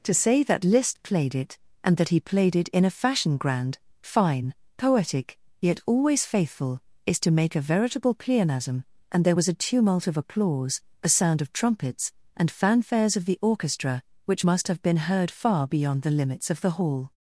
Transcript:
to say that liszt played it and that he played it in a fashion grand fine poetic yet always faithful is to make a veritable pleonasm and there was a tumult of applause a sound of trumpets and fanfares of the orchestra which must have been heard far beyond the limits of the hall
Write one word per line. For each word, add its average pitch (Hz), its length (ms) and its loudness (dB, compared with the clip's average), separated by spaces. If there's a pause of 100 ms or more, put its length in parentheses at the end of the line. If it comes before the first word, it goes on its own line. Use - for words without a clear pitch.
to 202 100 0
say 254 260 2
that - 220 0
liszt 226 400 2
played 143 320 -2
it 131 240 -6 (240)
and 180 140 4
that 170 120 0
he 170 100 4
played 190 360 0
it 175 140 0
in 180 140 2
a 190 60 4
fashion 214 480 -2
grand 131 400 -2 (240)
fine 135 540 0 (220)
poetic 220 600 0 (220)
yet 175 260 0
always 269 400 2
faithful 139 560 -2 (240)
is 185 140 0
to - 100 0
make 160 260 2
a 156 60 0
veritable 214 540 0
pleonasm 139 680 -2 (280)
and 180 120 2
there 175 120 4
was 175 160 2
a 165 100 -4
tumult 202 480 2
of 156 80 -2
applause 147 640 -2 (240)
a 165 60 0
sound 160 320 2
of 139 100 -6
trumpets - 640 -4 (240)
and 165 120 2
fanfares 220 680 2
of 175 80 -4
the 185 160 0
orchestra 147 600 -2 (220)
which 139 220 -2
must 175 240 2
have 175 160 -4
been 170 140 2
heard 175 340 0
far 175 340 0
beyond 143 380 -2
the 156 80 0
limits 139 400 -2
of 156 100 -4
the 165 160 -2
hall 139 340 -4 (200)